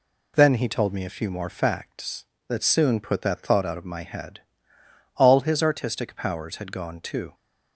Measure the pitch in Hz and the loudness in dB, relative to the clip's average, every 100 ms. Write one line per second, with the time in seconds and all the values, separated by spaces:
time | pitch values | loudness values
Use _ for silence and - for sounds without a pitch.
0 | _ _ _ - 147 120 117 - 101 98 | _ _ _ 6 6 6 0 0 -2 -2
1 | 92 - 101 90 87 - 127 85 - - | -8 -6 -6 -4 -6 -2 -2 -2 -10 -14
2 | - - _ _ _ 113 - - 147 110 | -10 -12 _ _ _ 0 2 4 4 2
3 | - 101 104 90 - 104 92 85 90 85 | 0 -2 -2 -4 2 2 2 -6 -8 -10
4 | 85 92 78 98 _ _ _ _ _ _ | -10 -12 -12 -16 _ _ _ _ _ _
5 | _ - 131 135 143 156 156 151 120 - | _ 4 6 6 4 0 0 -2 -6 -6
6 | 117 - 98 85 80 - 95 95 85 85 | -8 -6 -6 -6 -8 -12 -10 -8 -8 -10
7 | - 131 85 _ _ _ _ | -8 -8 -8 _ _ _ _